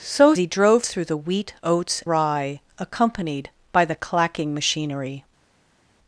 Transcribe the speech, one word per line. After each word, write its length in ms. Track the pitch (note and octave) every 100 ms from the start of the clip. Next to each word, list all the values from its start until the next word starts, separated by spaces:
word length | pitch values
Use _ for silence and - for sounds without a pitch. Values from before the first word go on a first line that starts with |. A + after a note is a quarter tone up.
So 300 | - - C#4+ D4+
he 100 | F3
drove 380 | F#3+ G#3 A#3
through 220 | - G3 D#3+
the 100 | D#3
wheat, 380 | D3+ G3 - -
oats 400 | E3 E3+ F3 - E3+
rye 520 | D#3+ D#3 D3 C#3 C#3+ _ -
accompanied 720 | F#3 - A#3 G#3+ E3 C#3 C#3+ _ _
by 100 | -
the 100 | E3
clacking 600 | B2+ - F3 E3+ - D3+
machinery. 720 | D3 - D#3 D3+ C#3 C3 C#3 _ _ _ _ _ _ _ _